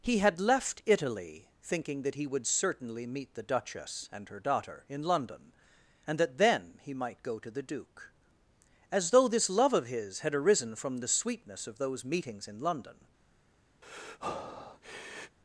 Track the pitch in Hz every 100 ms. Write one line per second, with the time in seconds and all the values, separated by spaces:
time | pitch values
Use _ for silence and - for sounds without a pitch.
0 | - 226 202 170 208 262 - - - 202
1 | 139 104 85 78 - _ - 175 - 139
2 | 135 139 147 135 120 - 190 151 120 113
3 | 120 139 131 - 110 127 - 92 - -
4 | - 104 101 104 135 127 98 78 - 143
5 | 160 170 110 85 - _ _ - _ _
6 | - 156 165 135 214 151 87 - - 135
7 | 123 101 131 110 120 120 135 135 85 -
8 | - _ _ _ _ _ _ _ _ 196
9 | 170 247 254 226 - 190 269 214 120 123
10 | 101 92 156 143 156 208 117 110 139 127
11 | 120 - 240 226 104 95 - 107 135 127
12 | 127 175 135 101 104 104 160 156 - -
13 | - _ _ _ _ _ _ _ - -
14 | - - - - - - - - - -
15 | - - - _